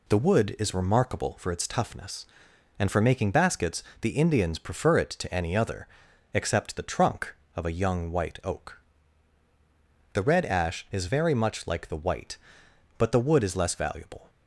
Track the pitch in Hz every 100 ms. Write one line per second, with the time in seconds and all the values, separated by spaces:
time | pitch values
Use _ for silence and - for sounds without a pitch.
0 | _ 104 156 175 98 - 107 95 92 113
1 | 127 - 67 - 92 85 - - 113 -
2 | 92 - - - - _ _ - 101 107
3 | 117 127 104 113 180 - 87 - - -
4 | 117 127 165 143 85 82 - 95 156 147
5 | - - - 90 82 98 113 50 - -
6 | - _ _ 104 - 107 - - - -
7 | 180 90 - - _ - 82 82 95 90
8 | 85 87 78 - 95 78 - - _ _
9 | _ _ _ _ _ _ _ _ _ _
10 | _ 101 107 175 160 90 82 - - 101
11 | 90 135 165 127 110 - - 85 - 80
12 | 87 69 - - - - - _ _ _
13 | 113 123 127 156 98 85 87 - 78 -
14 | - - - _